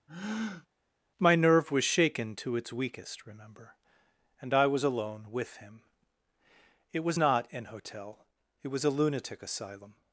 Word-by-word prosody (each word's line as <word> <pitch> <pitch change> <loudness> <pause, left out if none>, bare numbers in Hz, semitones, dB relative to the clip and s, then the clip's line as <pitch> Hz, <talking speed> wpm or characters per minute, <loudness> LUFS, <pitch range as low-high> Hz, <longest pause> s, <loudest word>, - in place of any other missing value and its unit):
My 170 -2 +7
nerve 165 -1 +5
was 135 -2 +2
shaken 125 - +2
to 120 +1 -4
its 120 0 -7
weakest, 125 +1 -7
remember; 110 -1 -21 0.6
and 130 - -9
I 135 +1 +6
was 140 0 0
alone 110 -5 -3
with 120 0 -6
him! 105 +2 -21 1.1
It 165 - -3
was 170 0 -1
not 135 -7 +3
an 120 -3 -10
hotel. 105 0 -14 0.4
It 140 - -7
was 135 +2 -4
a 145 - +4
lunatic 140 -2 -2
asylum. 100 +1 -9
125 Hz, 140 wpm, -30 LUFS, 110-145 Hz, 1.1 s, My